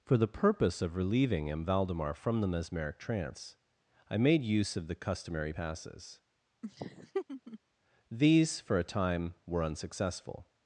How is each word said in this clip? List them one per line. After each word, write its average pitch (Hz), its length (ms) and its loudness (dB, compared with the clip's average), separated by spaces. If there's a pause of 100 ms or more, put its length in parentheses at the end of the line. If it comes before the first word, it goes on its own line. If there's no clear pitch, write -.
For 135 120 4
the 110 100 6
purpose 147 540 2
of 85 140 -2
relieving 92 560 2
M. 78 120 -4
Valdemar 90 500 0
from 113 280 -2
the 101 60 2
mesmeric 85 520 -2
trance, - 560 -6 (540)
I - 80 -2
made 143 240 4
use 107 340 2
of 85 120 -4
the 85 80 -4
customary 80 580 -4
passes. - 720 -10 (1900)
These, 156 500 4
for 101 180 2
a 87 60 2
time, 87 500 0 (100)
were 85 180 0
unsuccessful. - 840 -6 (180)